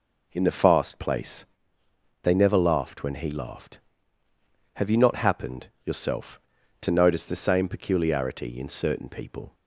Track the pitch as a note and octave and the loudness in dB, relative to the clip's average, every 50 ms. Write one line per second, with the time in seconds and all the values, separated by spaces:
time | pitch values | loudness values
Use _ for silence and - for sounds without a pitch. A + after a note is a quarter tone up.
0 | _ _ _ _ _ _ _ F2+ F#2 F2+ - - - F#2 E2+ D#2 C#2 - - _ | _ _ _ _ _ _ _ 0 0 0 2 6 6 6 6 6 2 -2 -10 _
1 | - D2+ C2+ A#1 A1 - - - - _ _ _ _ _ _ _ _ _ _ _ | -4 -2 -2 -2 -4 -6 -8 -10 -10 _ _ _ _ _ _ _ _ _ _ _
2 | _ _ _ _ - - F2+ F#2+ G2+ G2 G#2 F#2+ F2 F2 D#2+ D2 B1+ - - - | _ _ _ _ 0 2 4 4 4 4 4 4 4 4 2 2 -2 -4 -10 -8
3 | - C#2+ C2+ C#2+ D#2 D2+ D2 D2 B1+ A1+ G#1+ - - - - - _ _ _ _ | -6 -6 -6 -4 -6 -6 -6 -6 -8 -10 -12 -16 -18 -20 -20 -20 _ _ _ _
4 | _ _ _ _ _ _ _ _ _ _ _ _ _ _ _ - G#2 G2+ A2 A2+ | _ _ _ _ _ _ _ _ _ _ _ _ _ _ _ -4 0 0 4 4
5 | B2 A#2+ - - - G#2 F2 - - B1+ B1+ B1+ - - _ _ _ E2 D2+ - | 4 4 4 2 0 0 0 0 -6 -10 -10 -10 -14 -16 _ _ _ -6 -4 -4
6 | - - B1+ A#1 - - - - _ _ _ _ _ _ _ _ - - F2 F2 | -2 -4 -4 -4 -8 -14 -20 -20 _ _ _ _ _ _ _ _ -4 0 2 4
7 | F2+ F2+ E2+ E2 - - F2 - - - F#2 F#2 F#2+ F2+ - - - - F#2+ F2 | 4 4 4 2 -4 -6 -6 -2 0 0 0 0 0 -4 -8 -10 -4 -2 0 0
8 | E2 D#2+ D2+ C#2 C2 C2 - - - A#1+ A#1+ A#1+ C2+ D2+ - - - D#2 C#2+ - | 0 0 0 0 -2 -4 -6 -6 -10 -8 -8 -8 -10 -8 -6 -4 -2 -2 -2 -4
9 | - - - - A1 - - - - - _ _ _ | -6 -12 -12 -12 -12 -10 -12 -14 -14 -14 _ _ _